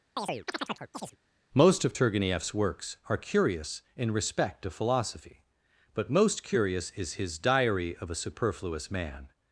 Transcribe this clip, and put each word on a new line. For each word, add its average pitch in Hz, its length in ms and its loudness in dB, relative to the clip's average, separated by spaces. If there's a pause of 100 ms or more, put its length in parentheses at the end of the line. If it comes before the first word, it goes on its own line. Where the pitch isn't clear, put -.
(1500)
Most 160 300 8
of 139 100 0
Turgenev's 98 640 2
works 101 440 -2 (100)
are 107 100 2
curious 104 640 0 (140)
in 113 160 -2
respect 107 540 -2
of 92 80 -6
philosophy. - 720 -2 (500)
But 107 160 -2
most 190 340 4
curious 92 480 0
is 90 220 -6
his 85 240 -6
Diary 110 640 2
of 87 80 -8
a 85 60 -4
Superfluous 92 760 -4
Man. 71 380 -6 (220)